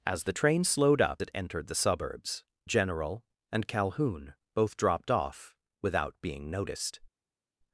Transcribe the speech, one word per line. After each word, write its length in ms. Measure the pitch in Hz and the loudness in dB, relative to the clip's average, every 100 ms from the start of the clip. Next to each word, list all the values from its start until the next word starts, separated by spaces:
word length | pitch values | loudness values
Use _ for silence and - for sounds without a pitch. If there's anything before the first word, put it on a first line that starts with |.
As 180 | - 90 | -2 -2
the 100 | - | -2
train 300 | 92 147 165 | 2 2 4
slowed 380 | 180 - 143 143 | 2 4 6 6
up 180 | 80 - | 4 0
it 100 | 101 | -6
entered 340 | - 87 85 78 | -6 -6 -6 -6
the 60 | |
suburbs, 680 | 80 101 87 67 - - - _ _ | 0 2 2 -2 -8 -10 -10 _ _
General 600 | - 113 95 80 78 107 _ _ _ | 0 2 2 0 -4 -6 _ _ _
and 160 | 110 107 | -4 -2
Calhoun 680 | 107 98 117 147 78 71 - _ | -2 -2 0 -2 -2 -12 -18 _
both 220 | - 110 - | 0 0 2
dropped 340 | 101 85 - | 2 2 0
off 460 | 117 69 - - _ _ _ | 0 0 -8 -20 _ _ _
without 320 | 98 85 73 _ | -2 0 -2 _
being 300 | 90 71 73 | -8 -6 -6
noticed. 500 | 92 98 67 - - - _ _ _ _ _ _ | -4 -6 -6 -8 -10 -20 _ _ _ _ _ _